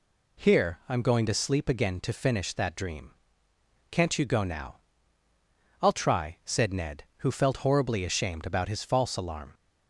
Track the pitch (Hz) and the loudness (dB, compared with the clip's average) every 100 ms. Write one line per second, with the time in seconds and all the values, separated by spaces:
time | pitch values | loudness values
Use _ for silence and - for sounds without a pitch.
0 | _ _ _ - 202 180 87 82 - 123 | _ _ _ 0 4 4 4 -6 -4 0
1 | 117 120 110 104 - 139 - 117 104 90 | 2 2 2 0 0 0 0 0 0 -2
2 | - - 135 110 - - 92 - 92 76 | -6 -2 0 0 -2 -2 -4 -2 -8 -8
3 | 69 _ _ _ _ _ _ _ _ - | -14 _ _ _ _ _ _ _ _ 0
4 | 170 - 131 117 92 78 65 - _ _ | 0 0 0 0 0 -6 -10 -14 _ _
5 | _ _ _ _ _ _ _ _ 190 - | _ _ _ _ _ _ _ _ 2 2
6 | - 101 78 - - - 107 92 78 73 | 2 2 -2 -10 -4 0 2 0 -4 -8
7 | - _ 139 - 135 - 135 143 127 110 | -16 _ -2 2 0 2 2 2 2 -2
8 | 90 - 104 82 90 92 90 104 - 131 | -2 -2 -2 -4 -2 -2 -2 -4 0 0
9 | 120 - 90 78 71 - _ _ | 2 -2 -6 -8 -12 -20 _ _